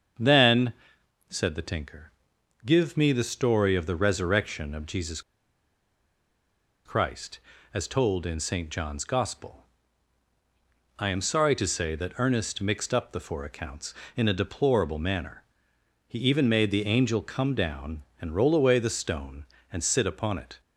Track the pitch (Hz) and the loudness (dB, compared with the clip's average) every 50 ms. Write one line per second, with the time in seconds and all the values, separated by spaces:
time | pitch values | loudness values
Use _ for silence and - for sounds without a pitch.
0 | _ _ _ - 113 131 147 139 127 117 117 120 123 120 - _ - - _ _ | _ _ _ 0 4 6 8 8 8 8 6 6 2 0 -4 _ -20 -20 _ _
1 | _ _ _ _ _ _ - - - 90 78 82 - - 90 78 76 - - 76 | _ _ _ _ _ _ -4 -2 -2 -2 -2 -4 -6 -6 -6 -6 -6 -10 -14 -20
2 | 76 - _ _ _ _ _ _ _ _ _ _ - 110 160 175 170 147 - 151 | -20 -20 _ _ _ _ _ _ _ _ _ _ 0 2 4 4 4 2 0 2
3 | 151 147 135 120 117 - - - - 120 113 107 101 98 95 90 85 90 90 80 | 2 2 2 2 0 -4 -2 -2 2 2 4 4 4 4 2 2 0 -2 -2 2
4 | 98 104 95 95 92 85 98 107 - - - - 78 73 71 78 76 76 - 95 | 2 2 2 0 0 2 2 0 0 -2 -8 -8 -8 -8 -8 -8 -10 -6 -6 -6
5 | 85 80 82 - - _ _ _ _ _ _ _ _ _ _ _ _ _ _ _ | -6 -6 -8 -10 -12 _ _ _ _ _ _ _ _ _ _ _ _ _ _ _
6 | _ _ _ _ _ _ _ _ _ _ _ _ _ _ _ _ _ - - 113 | _ _ _ _ _ _ _ _ _ _ _ _ _ _ _ _ _ -4 0 0
7 | 92 71 - - - - - - _ - - - _ _ - 101 - - - 135 | 0 0 -2 -12 -16 -16 -18 -20 _ -20 -20 -20 _ _ -6 -6 -6 -2 0 2
8 | 131 107 95 90 85 87 82 80 - - 101 90 82 80 - 90 80 76 73 71 | 2 2 0 0 -2 -4 -4 -4 -4 -4 -4 -4 -4 -6 -6 -6 -6 -6 -6 -8
9 | - - 131 127 113 - - _ - - - - _ _ _ _ _ _ _ _ | -6 -2 -2 -2 -2 -2 -6 _ -16 -18 -18 -20 _ _ _ _ _ _ _ _
10 | _ _ _ _ _ _ _ _ _ _ _ _ _ _ _ _ _ _ _ - | _ _ _ _ _ _ _ _ _ _ _ _ _ _ _ _ _ _ _ -4
11 | 104 101 92 98 95 - - 160 151 151 131 - 104 87 - - 87 80 78 76 | -2 -2 0 0 -2 0 2 2 4 4 4 2 0 -2 -2 -2 -2 -4 -2 -4
12 | 90 92 - - 123 131 127 117 101 - - - 101 101 107 - - - 127 120 | -6 -8 -4 -2 0 2 2 0 -2 -4 -6 -4 -2 -2 -2 -2 -2 -2 -2 -2
13 | - - - - - - 85 73 71 73 - - - 71 69 71 - - - - | -2 -2 -10 -10 -8 -6 -8 -8 -8 -10 -10 -10 -10 -10 -10 -12 -14 -14 -14 -16
14 | - - _ - 113 107 98 90 101 - - - 143 139 127 107 87 76 78 76 | -20 -10 _ 0 0 0 2 0 -2 -4 -2 0 2 4 4 4 2 0 -2 -2
15 | 78 92 98 87 76 76 - - _ _ _ _ _ _ _ _ _ _ _ _ | -2 0 0 -2 -4 -8 -14 -18 _ _ _ _ _ _ _ _ _ _ _ _
16 | _ _ - 117 127 127 139 156 143 117 113 110 110 101 101 101 104 104 104 123 | _ _ -8 0 2 2 4 4 4 4 4 4 4 4 2 0 2 2 2 2
17 | 131 113 113 104 - - - - 131 139 135 113 92 80 73 69 69 76 80 76 | 2 2 0 -2 -2 -4 -4 -2 -2 -2 0 0 -2 -2 -2 -6 -8 -8 -10 -10
18 | - _ _ _ - 82 78 92 117 147 165 160 135 127 123 123 113 113 - - | -12 _ _ _ -10 -4 0 2 2 4 4 4 4 4 4 4 2 -2 -4 -4
19 | - - 87 73 69 65 67 69 73 _ _ - _ _ - 87 - - - 131 | -4 -4 -4 -6 -6 -12 -14 -16 -16 _ _ -20 _ _ -8 -4 -2 0 0 0
20 | 110 95 - - 110 107 98 80 - - - - _ _ _ | 0 0 -2 -4 -4 -4 -4 -6 -8 -12 -20 -20 _ _ _